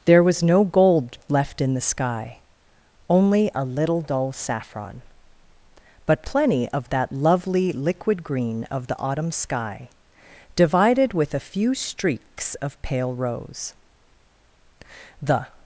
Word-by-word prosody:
There 170 0 +9
was 175 -1 +3
no 175 +4 +6
gold 175 -9 +4
left 140 0 0
in 130 -1 +1
the 130 - -3
sky, 120 -4 -3 0.7
only 200 +3 +4
a 135 - -2
little 155 +6 -1
dull 135 -3 -2
saffron, 110 -2 -8 1.0
but 155 0 +3
plenty 275 - +1
of 135 -4 -5
that 130 -1 -1
lovely 180 +5 +2
liquid 175 +6 -2
green 120 -6 -4
of 135 -2 -6
the - - -4
autumn 155 +5 -3
sky, 115 - -5 0.7
divided 210 - +5
with 150 -4 -1
a - - -1
few 220 - -2
streaks - - -4
of 140 0 -9
pale 125 -2 -3
rose. 125 -2 -6 1.5
The - - -1
150 Hz, 125 wpm, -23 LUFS, 130-180 Hz, 1.5 s, There